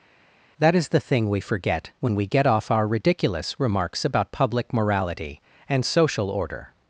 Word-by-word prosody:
That 160 +3 +5
is 165 -7 +2
the 160 - +2
thing 115 -7 0
we 100 -1 -1
forget - - -3
when 115 -5 -1
we 100 0 0
get 135 +7 +2
off 110 -3 +2
our 110 -1 +3
ridiculous 160 +7 -1
remarks 100 -9 -1
about - - 0
public 120 -1 -1
morality 90 - -2 0.3
and 135 -3 +1
social 135 - +2
order. 100 - -6
110 Hz, 165 wpm, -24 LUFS, 100-135 Hz, 0.3 s, That